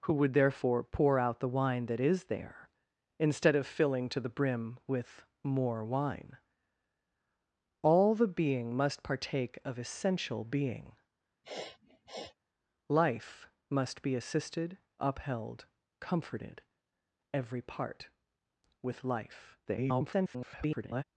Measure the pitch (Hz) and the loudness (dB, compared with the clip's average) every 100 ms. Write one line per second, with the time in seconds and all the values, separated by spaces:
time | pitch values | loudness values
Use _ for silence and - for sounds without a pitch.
0 | - 147 143 139 139 - 127 120 - - | 2 2 4 6 4 4 0 0 0 2
1 | 143 135 123 117 127 131 135 123 117 117 | 4 4 2 0 -2 2 2 0 -2 0
2 | 135 185 - 104 - - - _ _ _ | 2 2 -2 -6 -6 -14 -20 _ _ _
3 | _ _ 156 143 165 143 131 - 147 131 | _ _ 0 4 4 4 0 0 2 2
4 | 123 139 120 - 139 120 113 120 - 131 | -2 -4 -4 0 0 0 -4 -10 -4 -4
5 | 120 - - _ 143 135 127 113 110 131 | -4 -16 -20 _ -2 0 0 -2 -2 -2
6 | 143 98 - - _ _ _ _ _ _ | -2 -4 -12 -20 _ _ _ _ _ _
7 | _ _ _ _ _ _ _ _ 151 175 | _ _ _ _ _ _ _ _ 6 8
8 | 208 220 226 175 156 131 117 123 143 - | 6 6 2 2 2 2 0 0 0 0
9 | - 135 - 139 123 - 139 123 120 - | -4 -4 -2 -2 -2 -6 -8 -6 -8 -2
10 | 196 185 - 113 113 143 139 - - - | 0 0 -2 -6 -2 -2 -2 -4 -12 -20
11 | _ _ _ _ - - - - _ _ | _ _ _ _ -12 -10 -10 -16 _ _
12 | - - - _ _ _ _ _ _ 151 | -16 -14 -14 _ _ _ _ _ _ 4
13 | 165 123 - - - _ _ 139 127 - | 4 0 -8 -20 -20 _ _ -2 -2 -4
14 | 139 127 - 156 - - 170 185 _ _ | -2 -2 -2 -4 -4 -6 -6 -10 _ _
15 | 139 135 143 120 113 117 - _ _ _ | -4 -2 -6 -6 -6 -12 -18 _ _ _
16 | - 175 - - 110 - _ _ _ _ | -2 -2 -2 -10 -10 -16 _ _ _ _
17 | _ _ _ 143 117 123 - - 123 - | _ _ _ -4 -2 -8 -8 -6 -6 -8
18 | - _ _ _ _ _ _ _ 127 120 | -18 _ _ _ _ _ _ _ -8 -4
19 | 127 117 104 - - - - 107 131 127 | -4 -4 -6 -18 -20 -20 -4 0 2 2
20 | 143 196 190 123 123 - 151 151 - 120 | 2 0 0 -4 -10 -4 -2 -2 -4 -6
21 | - | -6